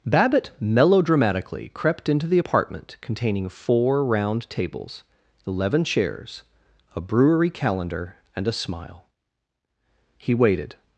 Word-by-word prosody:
Babbitt - - +3
melodramatically 130 - +3
crept 155 0 -2
into 150 +2 +1
the 180 +2 +3
apartment 175 - -1
containing 105 -4 -4
four 125 +7 +1
round 110 -1 -1
tables, - - -8 0.4
eleven 95 - 0
chairs, 160 - -3 0.5
a - - -6
brewery 145 - +3
calendar, 95 - -4 0.2
and 95 +3 -6
a 115 - 0
smile. 85 -7 -8 1.1
He 125 - -2
waited. 115 -6 +1
115 Hz, 110 wpm, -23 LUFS, 95-150 Hz, 1.1 s, Babbitt